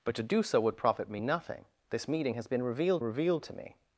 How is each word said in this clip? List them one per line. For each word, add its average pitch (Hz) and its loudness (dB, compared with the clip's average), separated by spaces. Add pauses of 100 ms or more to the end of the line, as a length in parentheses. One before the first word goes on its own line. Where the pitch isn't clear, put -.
"But 117 0
to 117 -2
do 196 2
so 135 4
would 110 2
profit 110 0
me 107 -6
nothing. 143 -2 (240)
This - -4
meeting 135 0
has 117 -8
been 123 0
revealed 139 0
revealed 147 0
to - -12
me. - -14 (200)